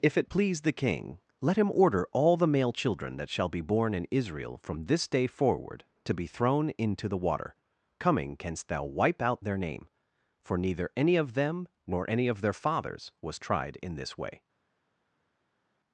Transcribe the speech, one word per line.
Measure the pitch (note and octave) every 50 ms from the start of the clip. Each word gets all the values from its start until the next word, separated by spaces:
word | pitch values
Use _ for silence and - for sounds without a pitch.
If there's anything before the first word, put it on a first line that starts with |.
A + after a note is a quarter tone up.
If | - D3+ -
it | F3 - _
please | - F3+ G#3 G3 F3+ D#3
the | D3+ D#3+
king, | - - C#3 B2 E2+ B1 G1+ G1+ C#2+ - _ _ _ _
let | - C#3+ G3 A3
him | G#3 G3+
order | - - F#3+ E3 G#2 F2+ E2+ -
all | - B2 D3 E3 F3
the | E3 F3
male | D#3 C#3+ C3+ C3 A#2+
children | - - - B2+ F#2+ D2 C#2+ C2 C2
that | C#2 D2 -
shall | - - F#2+ E2+
be | - F2
born | E2 D#2 G#2 A2 A2+ A2 G#2
in | F2+ F2 -
Israel | - C3+ B2 G2 D#2 C#2+ B1+ A#1 B1 -
from | - - D#2+ D#2 D#2+
this | F2 D3 E3+ - -
day | - C3 B2+
forward | B2 - - C#3+ B2 F2+ C2+ C2 - - - - _ _ _ _
to | - G2+
be | D#2+ F2
thrown | E2+ - - A#2+ B2 C3+ D3 D3+ D#3
into | - - A2+ G#2+ G2 - - G2+
the | G2
water. | F2+ F2+ E2+ D2 - - - - _ _ _ _ _ _ _ _ _
Coming | - F3+ D#3+ G2+ C#2 C#2 C#2+
canst | - - F2 D#2+ - - -
thou | E2 D2 C#2+
wipe | C#2+ C#2 D#2+ A2 D#3 F3 -
out | A#2+ A#2+ B2 -
their | G2+ G#2 G2
name, | G2 F#2 D#2+ C2+ - - _ _ _ _ _ _ _ _ _ _ _
for | _ - G2
neither | F2+ F2+ F#2+ F2+ D#2 F2 - _
any | A#2+ C#3+ E3+ F3+
of | E3+ D3+ C3 A2
them | C3+ C#3+ D3 E3 F3+ F3+ - _ _ _
nor | - F#2 F2 - -
any | - A#2+ B2+ B2
of | A#2 G2
their | G2+ G#2
fathers | G2 - - D3+ E3 C#3+ F2+ - - - - - _ _
was | - D#2 D2+ -
tried | - - G#2+ D#2 C2 C#2+ C2+ -
in | - - E2
this | C#2 C2 - -
way. | - - G1+ - - _ _ _ _ _ _ _ _ _ _ _ _ _ _ _ _ _ _ _ _ _ _ _ _ _ _ _ _ _ _